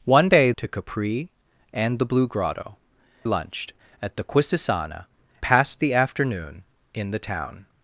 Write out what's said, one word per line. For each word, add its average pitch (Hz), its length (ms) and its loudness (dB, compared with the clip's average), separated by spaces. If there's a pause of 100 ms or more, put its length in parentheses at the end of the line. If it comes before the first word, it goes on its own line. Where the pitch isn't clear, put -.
One 143 240 6
day 143 280 6
to 113 100 -8
Capri 110 600 -6 (440)
and 117 240 -2
the 120 80 0
Blue 127 220 2
Grotto, 98 500 -4 (460)
lunched 92 500 -4 (280)
at 101 140 -6
the - 80 -6
Quisisana 90 800 0 (340)
passed - 380 2
the 143 160 -2
afternoon 117 720 -2 (300)
in 101 180 -6
the 110 80 -4
town. 92 460 -8 (180)